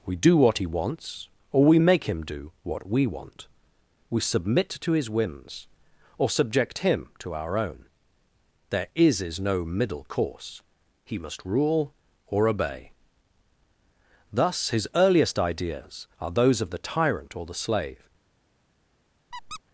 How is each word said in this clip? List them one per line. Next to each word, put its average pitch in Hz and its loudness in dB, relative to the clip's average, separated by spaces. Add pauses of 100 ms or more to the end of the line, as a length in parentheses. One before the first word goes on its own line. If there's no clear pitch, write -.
We 92 -4
do 160 6
what 127 6
he 92 -4
wants 85 -6 (240)
or 139 6
we 165 8
make 170 4
him 85 -4
do 76 -10 (100)
what 80 -6
we 127 2
want, - -10 (640)
we 117 0
submit 113 0
to - -4
his 151 0
whims 104 -6 (520)
or 135 0
subject 120 0
him 123 0 (120)
to 85 -8
our 82 -4
own. 80 -4 (840)
There - -2
is 147 4
is 85 -6
no 95 0
middle 87 -4
course; - -6 (400)
he - -8
must 78 -10
rule 147 0 (320)
or 104 2
obey. 82 -2 (1400)
Thus 165 0
his 110 0
earliest 170 4
ideas 85 -4 (120)
are 85 -6
those 120 4
of 87 -4
the - -8
tyrant 117 -4
or 85 -8
the 87 -14
slave. - -4 (1600)